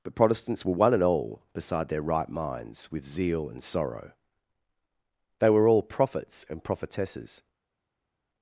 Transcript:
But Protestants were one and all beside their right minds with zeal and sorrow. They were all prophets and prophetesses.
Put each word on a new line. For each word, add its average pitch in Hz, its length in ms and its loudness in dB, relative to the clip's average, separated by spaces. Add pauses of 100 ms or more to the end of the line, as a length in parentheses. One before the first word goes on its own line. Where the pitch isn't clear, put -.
But - 120 -12
Protestants 113 520 2
were 92 100 0
one 107 200 6
and 95 80 2
all 80 420 0 (100)
beside 82 340 -4
their 76 140 -4
right 80 280 -2
minds 65 600 -8
with 76 120 -8
zeal 80 460 -4
and 60 120 -12
sorrow. 64 500 -4 (1300)
They 113 100 6
were 107 180 6
all 113 140 6
prophets - 680 -2
and 80 140 -10
prophetesses. - 800 -6 (1000)